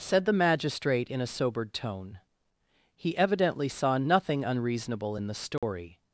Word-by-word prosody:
said 190 -1 +3
the 215 - +4
magistrate 150 -8 +2
in 130 -1 -3
a 125 - -2
sobered 115 -4 -3
tone. 95 0 -7 0.8
He 165 0 -3
evidently 185 -7 +2
saw 130 0 +1
nothing 150 -1 +3
unreasonable 120 -4 -3
in 105 -1 -5
the 105 - -6
story. 95 - -6
125 Hz, 145 wpm, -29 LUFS, 105-160 Hz, 0.8 s, the